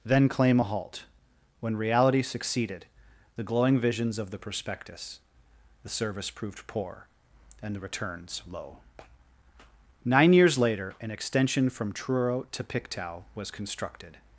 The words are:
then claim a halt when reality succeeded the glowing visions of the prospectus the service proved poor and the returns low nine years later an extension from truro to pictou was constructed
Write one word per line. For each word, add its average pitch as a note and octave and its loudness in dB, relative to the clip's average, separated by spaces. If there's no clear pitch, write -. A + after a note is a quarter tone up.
then C3+ 6
claim B2+ 4
a B2 4
halt G2+ -6
when A2+ -4
reality B2 4
succeeded A2+ -4
the A#2 -8
glowing A#2+ 2
visions A2+ 0
of G2 -8
the G2+ -8
prospectus - -10
the - -14
service G2+ -6
proved - -12
poor - -8
and G#2+ -6
the G2 -8
returns F2 -10
low D#2+ -12
nine C3+ 6
years F3+ 8
later G#2 0
an A2 -8
extension C3 0
from G#2+ -6
truro B2 -2
to - -10
pictou F2 -8
was G2+ -8
constructed F#2 -10